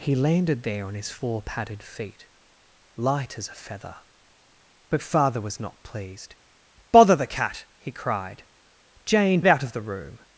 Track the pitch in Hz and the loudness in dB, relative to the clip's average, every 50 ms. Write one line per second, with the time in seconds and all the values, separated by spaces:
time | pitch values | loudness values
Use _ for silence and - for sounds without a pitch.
0 | - 147 139 127 135 151 165 180 180 160 147 120 120 113 104 101 101 98 101 104 | -2 0 0 0 2 2 2 2 2 0 -2 -2 -4 -6 -6 -6 -6 -8 -8 -8
1 | 104 - - - - 120 113 107 - - - 123 107 - 107 104 - - - - | -10 -10 -10 -6 -6 -4 -4 -4 -6 -8 -8 -8 -8 -8 -10 -14 -14 -18 -12 -12
2 | 110 95 - - - _ _ _ _ _ _ _ _ _ _ _ _ _ _ - | -12 -12 -12 -20 -20 _ _ _ _ _ _ _ _ _ _ _ _ _ _ -4
3 | 117 131 139 143 131 - - - 101 - - - - - 107 101 - 90 - - | -2 -2 -2 -2 -4 -8 -10 -12 -12 -14 -14 -18 -16 -16 -14 -14 -14 -16 -18 -20
4 | _ _ _ _ _ _ _ _ _ _ _ _ _ _ _ _ _ _ - 147 | _ _ _ _ _ _ _ _ _ _ _ _ _ _ _ _ _ _ -4 -4
5 | - - - 160 143 135 117 117 101 104 - - 113 98 - _ _ - - 110 | -4 0 2 2 2 2 0 -2 -6 -6 -8 -8 -10 -12 -12 _ _ -14 -12 -12
6 | 98 95 95 98 - - - _ _ _ _ _ _ _ _ - _ _ - 233 | -12 -12 -14 -16 -18 -20 -20 _ _ _ _ _ _ _ _ -20 _ _ 10 10
7 | 226 185 185 143 131 - - - 123 101 - - - _ _ _ - 143 - - | 10 10 8 2 2 -6 -2 -4 -4 -4 -4 -10 -18 _ _ _ -14 -14 -12 -8
8 | - 131 110 98 95 92 - - - _ _ _ _ _ _ _ _ _ _ _ | -4 -4 -4 -4 -4 -10 -14 -18 -20 _ _ _ _ _ _ _ _ _ _ _
9 | _ - 214 214 202 190 190 175 151 190 160 135 139 120 - 120 104 107 98 95 | _ 2 2 4 4 4 4 4 6 6 4 4 2 -6 -6 -8 -6 -6 -8 -8
10 | 73 69 135 - - _ _ | -10 -14 -18 -20 -20 _ _